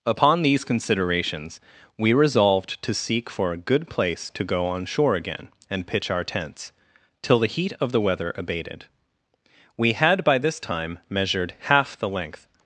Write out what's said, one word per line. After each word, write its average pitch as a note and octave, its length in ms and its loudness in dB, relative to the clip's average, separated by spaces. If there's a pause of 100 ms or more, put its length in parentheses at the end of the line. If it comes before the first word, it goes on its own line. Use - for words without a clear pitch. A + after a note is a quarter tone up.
Upon D3 360 4
these C#3 220 2
considerations F2 960 -2 (360)
we A2 160 4
resolved A2+ 680 4
to A2+ 120 -4
seek A2+ 360 -4
for F2+ 220 -2
a E2+ 60 -6
good C3+ 300 0
place - 440 -2
to - 120 -6
go F2+ 220 0
on F2+ 200 -2
shore C#3+ 280 0
again, E2+ 360 -6 (200)
and F#2+ 160 -4
pitch - 240 -4
our F2+ 140 -2
tents, - 480 -8 (500)
till B2 160 4
the A2 160 0
heat F3+ 260 -2
of B2+ 120 -2
the A#2+ 100 2
weather F2+ 340 0
abated. F2 500 -8 (920)
We A#2 160 4
had E3+ 300 2
by C#3 160 4
this D3+ 200 -2
time E2+ 380 -4 (120)
measured F#2+ 500 -2
half C#3+ 380 2
the G#2 120 -4
length F2 380 -8 (180)